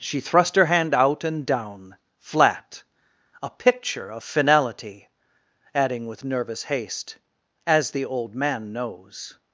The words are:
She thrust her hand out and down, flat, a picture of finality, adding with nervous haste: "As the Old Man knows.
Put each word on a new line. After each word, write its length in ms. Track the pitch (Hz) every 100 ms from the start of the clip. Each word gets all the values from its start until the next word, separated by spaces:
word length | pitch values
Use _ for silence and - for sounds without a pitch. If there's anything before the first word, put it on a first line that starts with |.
She 160 | - 143
thrust 360 | - 170 175
her 100 | 196
hand 300 | 165 175 160
out 280 | 135 135 147
and 220 | 160 156
down, 500 | 135 131 107 101 95 - _ _
flat, 640 | - 151 131 90 _ - _ _ _ _ _ _
a 80 | 143
picture 600 | _ 247 247 - 127 98
of 120 | 110
finality, 880 | - 156 143 151 127 - 110 101 _ _ _ _ _ _ _
adding 320 | 143 135 120 117
with 180 | 110
nervous 400 | 131 127 113 110 -
haste: 460 | 139 104 - - - _ _ _ _ -
"As 240 | 156 131
the 160 | 135 123
Old 280 | 127 113
Man 380 | 117 143 123 107
knows. 640 | 110 120 92 95 - - - _